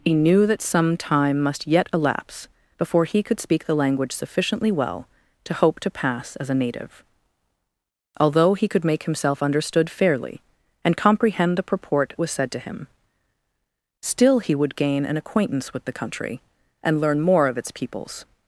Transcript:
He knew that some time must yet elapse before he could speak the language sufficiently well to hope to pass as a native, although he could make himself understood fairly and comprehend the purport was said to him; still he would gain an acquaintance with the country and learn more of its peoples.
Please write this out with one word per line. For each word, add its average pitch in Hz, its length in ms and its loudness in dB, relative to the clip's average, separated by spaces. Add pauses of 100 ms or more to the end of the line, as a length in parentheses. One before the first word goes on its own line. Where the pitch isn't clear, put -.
He 165 120 -4
knew 175 320 2
that 214 160 -4
some 165 340 0
time 143 420 0
must 143 280 -4
yet 165 260 2
elapse - 540 -2 (300)
before 170 260 2
he 208 180 0
could - 180 -2
speak - 260 -2
the 160 80 -2
language 135 400 0
sufficiently - 580 -2
well 87 360 -4 (360)
to 170 100 -8
hope - 260 2
to - 100 -4
pass - 480 -6
as 135 120 -6
a 135 40 0
native, - 500 -4 (1120)
although 165 360 4
he 196 140 0
could 175 160 0
make 156 200 0
himself 143 380 -2
understood 151 480 2
fairly 139 500 0 (460)
and 175 100 2
comprehend 190 600 2
the 185 60 -4
purport - 540 -2
was 170 140 -4
said 131 200 -2
to 127 60 -8
him; - 300 -12 (1120)
still 262 380 4
he 165 160 0
would 143 220 0
gain 143 280 0
an 151 140 -2
acquaintance 151 560 -2
with 127 100 -8
the 127 80 -6
country - 480 -8 (420)
and 156 200 2
learn 151 180 2
more 165 260 6
of 123 120 -2
its - 120 -8
peoples. - 540 -10 (240)